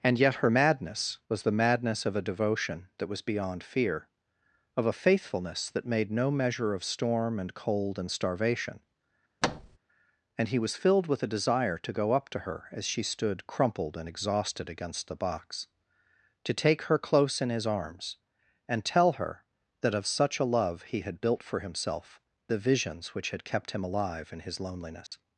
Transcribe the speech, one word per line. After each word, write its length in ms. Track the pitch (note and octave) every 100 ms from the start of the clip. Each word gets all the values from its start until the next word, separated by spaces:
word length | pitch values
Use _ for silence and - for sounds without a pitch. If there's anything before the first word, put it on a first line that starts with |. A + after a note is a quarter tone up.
And 160 | B2+ A#2+
yet 160 | C3+
her 160 | C3 B2
madness 680 | A#2+ D3 D3+ D#2+ G#2+ - - _
was 140 | G#2+
the 80 | A2+
madness 540 | G#2+ A#2 A#2+ A#2 A2 G#2+
of 80 |
a 80 | G2+
devotion 680 | F#2 F2+ G#2+ A2 - E2 F2 -
that 100 | F2+
was 120 | G2+
beyond 420 | - G#2 F#2+ F2+
fear, 460 | - C3+ A2+ D#2 - _ _ _ _ _ _ -
of 100 | A2+
a 60 |
faithfulness 800 | - F#3 F#3+ - F#2 F2+ E2 -
that 140 | -
made 260 | B2 A2+ G#2
no 200 | A2 C3+
measure 420 | C#3+ B2+ A#2+ A2
of 120 | G2
storm 540 | - - A#2+ A#2 A#2 A2
and 160 | F#2
cold 440 | - - G#2 G2 G2
and 120 | F2+
starvation; 680 | - F#2+ F2+ A2+ A#2 - - _ _ _ _ _ _ - - - _ _ _ _ _ _ -
and 120 | A2
he 100 | B2+
was 160 | A2 -
filled 320 | F#3 G3 E3+
with 160 | C#3
a 100 | A2+
desire 460 | G#2+ C3 B2 A#2 E2
to 120 | -
go 200 | G#2 G#2+
up 180 | C3 -
to 100 | G2+
her 260 | F#2+ E2 -
as 140 | - -
she 160 | -
stood 460 | G#2 - A2 F#2 -
crumpled 500 | - C3 G2+ D#2+ E2
and 100 |
exhausted 640 | D#2+ E2 G2+ G#2 G2+ - F2
against 380 | E2 F2 - -
the 80 |
box, 520 | F2 F#2 D#2+ - - - _ _ _ _ _ _ _
to 100 | -
take 300 | A#2 D3+ D#3
her 160 | - D#3
close 420 | - D3 C#3 -
in 80 | B2
his 160 | A#2
arms 520 | A2 G#2 D#2+ F2+ - - _ _ _ _ -
and 160 | A#2
tell 300 | - F3 F3
her 320 | D3 E2 E2 _ _ _ _
that 160 | B2
of 100 | G#2
such 360 | G2 - C#3+ -
a 40 |
love 380 | B2+ A#2 F#2 E2+
he 180 | - A2
had 200 | F#2+ F2
built 200 | A2+ A#2
for 200 | - F#2+
himself 580 | F#2 - - D#2 - - _ _ -
the 100 | A2
visions 560 | A#2 C3 - D#2+ -
which 160 | G2+ -
had 140 | F#2
kept 260 | - G#2+ -
him 120 | G#2+
alive 500 | F2+ G2+ G2 D#2+ D#2
in 80 | E2
his 180 | F#2 F2
loneliness. 600 | F#2 F2+ E2+ E2 - - _